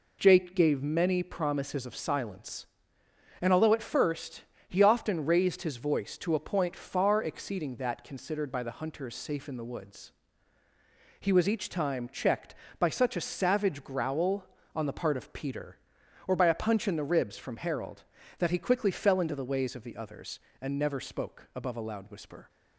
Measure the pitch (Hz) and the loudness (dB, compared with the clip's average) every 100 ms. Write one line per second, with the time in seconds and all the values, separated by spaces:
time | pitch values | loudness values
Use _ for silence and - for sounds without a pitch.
0 | _ _ 196 185 180 - 160 139 143 160 | _ _ 8 8 6 4 4 4 0 0
1 | 180 180 175 - 151 147 135 143 117 - | 2 0 -2 -4 -2 -2 -2 -6 -8 -8
2 | - 143 113 92 - - - _ _ _ | -2 -2 -2 -8 -14 -14 -16 _ _ _
3 | _ _ _ - 185 185 214 220 - 294 | _ _ _ -2 2 6 6 4 2 2
4 | 180 165 - - - _ _ 180 196 233 | 2 0 -8 -16 -20 _ _ 6 6 6
5 | - 170 143 175 185 - 156 123 147 135 | 0 -2 2 4 2 -2 -6 -4 -2 -2
6 | 104 - 175 156 - 202 180 180 - 185 | -2 -8 -2 -2 0 0 0 -4 -6 0
7 | 202 214 160 - - 196 147 117 123 - | 2 2 -2 -8 -8 -4 -4 -4 -4 -6
8 | - 135 - 151 147 131 117 - 156 - | -10 -12 -6 -6 -4 -4 -6 -6 -10 -8
9 | 127 - - 147 - 127 117 120 98 - | -10 -10 -6 -6 -6 -8 -8 -8 -10 -18
10 | - _ _ _ _ _ _ _ _ _ | -20 _ _ _ _ _ _ _ _ _
11 | - _ 202 185 170 214 - 185 147 131 | -20 _ 4 4 4 -2 -4 -4 -2 -2
12 | 120 - 196 131 - - - - 170 - | -6 0 0 0 -4 -20 -20 -2 -2 2
13 | 247 175 - - 180 202 196 143 - 131 | 0 0 -6 -2 2 2 0 -2 -6 -2
14 | 120 147 180 202 - _ _ - 151 - | 0 0 0 -2 -6 _ _ -4 -4 0
15 | 165 127 - - 143 110 90 - _ _ | 0 0 -6 -8 -6 -6 -12 -16 _ _
16 | _ - - 180 170 160 220 220 - 160 | _ -12 -2 4 4 4 2 2 2 -2
17 | 147 170 110 - - 117 170 139 95 95 | 2 2 0 -6 -10 -6 -4 -4 -6 -12
18 | _ _ - - 170 175 - 247 202 - | _ _ -20 -4 0 0 2 2 2 2
19 | 208 190 165 139 131 135 127 127 117 113 | 2 2 0 -4 -2 -2 -2 -4 -10 -10
20 | 110 101 - - _ _ 135 139 147 135 | -10 -12 -14 -16 _ _ -4 -2 -2 -2
21 | - - 113 - - 131 127 117 110 104 | -6 -6 -6 -10 -14 -8 -6 -6 -6 -8
22 | 98 101 - - - _ _ | -10 -16 -16 -18 -18 _ _